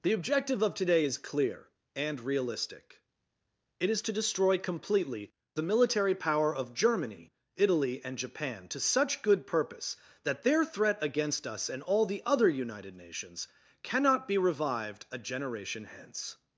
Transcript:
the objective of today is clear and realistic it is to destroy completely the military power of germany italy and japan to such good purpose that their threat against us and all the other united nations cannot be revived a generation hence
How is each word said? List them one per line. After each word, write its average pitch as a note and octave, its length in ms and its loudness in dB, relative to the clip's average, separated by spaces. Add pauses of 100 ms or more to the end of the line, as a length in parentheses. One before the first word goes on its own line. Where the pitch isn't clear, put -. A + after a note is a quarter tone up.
the G3 100 2
objective B3 500 0
of G3 100 2
today E3+ 320 4
is C#3 140 0
clear B2+ 500 -2 (260)
and D3 280 -4
realistic B2 800 -4 (800)
it F3+ 80 0
is G#3+ 140 0
to A3 100 -2
destroy F#3+ 440 2
completely E3+ 720 -2 (260)
the D#3 80 -2
military G3+ 520 2
power D3+ 400 2
of B2 180 -4
germany A#2+ 580 0 (260)
italy D3+ 480 4
and C3 120 -6
japan A#2+ 520 -6
to C#3 100 -8
such - 420 2
good G3 240 4
purpose - 520 -2 (260)
that C#3 200 -2
their D4+ 200 4
threat G#3 380 0
against D3+ 440 -2
us A2 220 -6
and D3 160 -6
all G#3 220 2
the G3 200 -6
other A#3 220 4
united A2 480 -2
nations F2 540 -12 (340)
cannot C4+ 420 2
be G3+ 120 0
revived C3+ 760 0
a B2+ 60 -8
generation A2+ 720 -6
hence - 480 -12 (220)